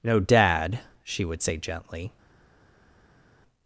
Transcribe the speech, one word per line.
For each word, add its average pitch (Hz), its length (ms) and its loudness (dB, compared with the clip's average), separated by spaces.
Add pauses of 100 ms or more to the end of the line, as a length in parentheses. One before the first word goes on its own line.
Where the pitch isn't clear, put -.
"No, 117 160 2
Dad," 95 600 4 (240)
she - 200 -8
would 82 200 -8
say 82 140 -4
gently. 85 540 -12 (1500)